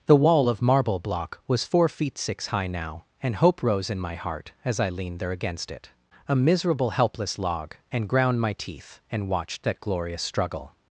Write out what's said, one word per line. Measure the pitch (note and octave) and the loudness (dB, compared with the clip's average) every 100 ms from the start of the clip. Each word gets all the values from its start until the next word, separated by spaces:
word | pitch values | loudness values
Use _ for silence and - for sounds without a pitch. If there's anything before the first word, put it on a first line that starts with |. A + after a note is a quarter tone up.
| - | 8
The | |
wall | D3 D3 D#3+ B2 | 8 8 6 4
of | A2 | 2
marble | B2 C3+ B2+ F#2+ | 4 4 2 -2
block | G2+ F2+ D#2+ - - | -2 -4 -4 -10 -2
was | B2+ | -2
four | - F3 E3 | 2 2 2
feet | - D3 - | 0 -6 -4
six | - G2+ - | -8 -6 -4
high | G#2 | -2
now, | F#2 F2+ D#2+ E2 _ _ | -2 -4 -6 -10 _ _
and | C3 | -6
hope | G2 F3 - | 4 2 4
rose | B2 G2 F#2+ | 0 0 -2
in | F#2+ | -4
my | F2+ | -4
heart | E2+ F2 D#2 - _ | -6 -6 -8 -12 _
as | C3 A2+ | -4 -2
I | G2 | -2
leaned | F2+ F#2 F2 | -2 -6 -6
there | F#2 | -6
against | F#2 F#2+ E2+ - | -4 -6 -6 -10
it | C#2 - _ _ - - | -12 -16 _ _ -18 -2
a | |
miserable | C3+ C3+ F3 F3+ C3+ B2 | 2 4 2 2 0 0
helpless | G2+ A#2 - G2 - | 2 0 0 -6 -4
log, | F#2 E2+ D#2 - _ | -4 -4 -8 -16 _
and | B2 G#2 | -4 0
ground | B2+ C3 A#2+ | 2 2 0
my | A2+ | -2
teeth, | G2+ - D2+ - - _ | -4 -10 -12 -16 -20 _
and | A2 G2 | -6 -2
watched | F2+ E2 - | -2 -4 -6
that | A#2+ F#2+ | -4 -4
glorious | G#2+ F2+ E2+ F2 | -4 -4 -4 -6
struggle. | - - F2+ D2+ C#2+ _ _ | -4 -2 -2 -4 -10 _ _